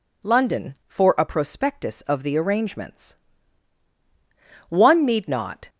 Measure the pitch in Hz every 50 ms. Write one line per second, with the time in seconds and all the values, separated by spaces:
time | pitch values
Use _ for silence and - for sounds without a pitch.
0 | _ _ _ _ - 196 226 254 262 220 156 110 95 - 139 _ _ _ - -
1 | 190 185 - - 160 - - 160 147 - - - 269 285 - - - 110 - -
2 | - - 143 135 135 147 143 156 165 196 202 214 226 202 - - 95 - _ -
3 | - - - _ _ _ _ _ _ _ _ _ _ _ _ _ _ _ _ _
4 | _ _ _ _ _ _ _ _ _ _ - - - _ 170 175 214 262 330 339
5 | 302 247 233 220 185 - 135 120 104 92 90 _ - - _